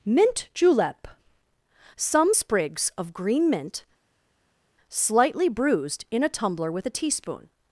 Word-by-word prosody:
MINT 405 Hz, -, +2 dB
JULEP. 350 Hz, 0 st, +2 dB, 0.9 s
Some 315 Hz, +7 st, +3 dB
sprigs 210 Hz, -, +1 dB
of 170 Hz, -2 st, -9 dB
green 235 Hz, -, 0 dB
mint, -, -, -4 dB, 1.0 s
slightly 265 Hz, +11 st, +2 dB
bruised 210 Hz, -, -2 dB
in 230 Hz, +4 st, -1 dB
a 305 Hz, -, +2 dB
tumbler 175 Hz, -, -4 dB
with 185 Hz, +7 st, -6 dB
a -, -, -2 dB
teaspoon. 300 Hz, +3 st, -4 dB
245 Hz, 115 wpm, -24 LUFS, -, 1.0 s, Some